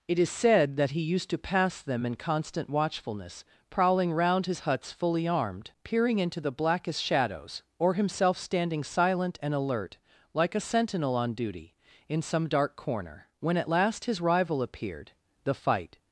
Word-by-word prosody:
It 175 +1 0
is 175 -2 +4
said 200 - +5
that 140 -2 +2
he 165 +3 -2
used 170 +3 -1
to 170 - -1
pass 185 +2 +1
them 125 -4 -3
in 120 0 -2
constant 155 0 -3
watchfulness, 115 - -3 0.2
prowling 185 -1 +3
round 175 +3 +2
his 185 -2 -3
huts 135 -4 -2
fully 170 -1 0
armed, 115 - -2
peering 230 0 +2
into 175 -2 -1
the 145 -2 -2
blackest 165 +4 0
shadows, - - -1
or 180 +3 +3
himself 190 -2 +2
standing 170 -5 -1
silent 180 +5 +1
and 145 0 -2
alert, 130 -9 -2 0.3
like 165 +6 +1
a - - +2
sentinel 195 - 0
on 120 -1 0
duty, 100 -9 -7 0.3
in 155 +2 -1
some 160 0 -1
dark 145 -1 +1
corner. 85 -9 -7
When 170 +3 +1
at 165 - -2
last 190 +8 +2
his 225 -8 -2
rival 170 -4 +2
appeared, 120 - -7 0.3
the - - +1
fight - - -1
165 Hz, 170 wpm, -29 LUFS, 140-180 Hz, 0.3 s, said